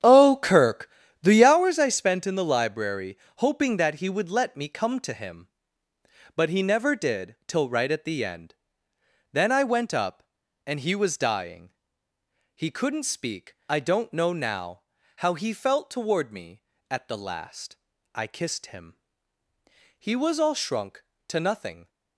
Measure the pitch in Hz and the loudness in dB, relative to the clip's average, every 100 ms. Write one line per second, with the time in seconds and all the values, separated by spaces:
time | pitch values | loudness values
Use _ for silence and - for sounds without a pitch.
0 | 226 269 277 269 - 190 120 - - _ | 10 10 8 4 4 6 6 2 -16 _
1 | _ _ 170 214 247 320 370 320 277 - | _ _ 4 8 8 8 4 2 0 0
2 | 190 185 196 190 170 123 117 104 104 98 | -2 -2 -4 -4 0 0 0 -4 -6 -6
3 | 95 - _ - 262 294 269 202 160 151 | -10 -14 _ -2 -2 0 -2 2 0 -2
4 | 185 196 175 220 254 139 147 - 233 254 | -6 -4 -4 -2 -4 -6 -10 -4 -4 -4
5 | - 117 101 85 87 _ _ _ _ _ | -8 -10 -12 -14 -20 _ _ _ _ _
6 | _ _ - - 160 190 190 220 269 277 | _ _ -10 -4 0 0 0 0 0 -2
7 | 143 104 92 _ - 165 135 120 131 156 | -2 -4 -8 _ -4 -2 0 -2 -2 -4
8 | - 156 101 85 82 _ _ _ _ _ | -4 -6 -6 -8 -18 _ _ _ _ _
9 | _ _ _ 139 208 262 269 240 233 135 | _ _ _ -2 2 2 2 0 -2 -4
10 | 95 _ _ _ _ _ - 147 139 202 | -4 _ _ _ _ _ -10 -6 -4 -2
11 | 196 - 123 104 87 85 87 _ _ _ | -2 0 -2 -2 -8 -16 -20 _ _ _
12 | _ _ _ _ _ _ 160 - 262 302 | _ _ _ _ _ _ -8 -4 -4 -4
13 | 262 - 123 95 - _ - 151 131 196 | -6 -6 -8 -8 -14 _ -6 -4 0 -2
14 | 233 156 170 175 120 98 90 90 _ _ | -2 -4 -2 -2 -6 -6 -10 -16 _ _
15 | _ - 180 165 220 214 262 277 - 254 | _ -4 -2 -2 -6 -4 -2 -2 -2 -8
16 | 214 190 127 101 85 95 _ _ _ 127 | -2 -2 -2 -10 -16 -20 _ _ _ -8
17 | - 110 98 85 80 - - - _ _ | -6 -10 -8 -10 -10 -16 -18 -20 _ _
18 | _ - 110 - 165 - - 95 82 _ | _ -10 -10 -8 -8 -8 -12 -18 -20 _
19 | _ _ _ _ _ _ _ _ _ _ | _ _ _ _ _ _ _ _ _ _
20 | 208 247 311 320 311 285 - 120 98 - | -6 -2 -2 0 -2 -2 -4 -4 -6 -14
21 | _ _ - 165 175 214 107 85 85 _ | _ _ -8 -4 -4 -4 -10 -14 -20 _
22 | _ | _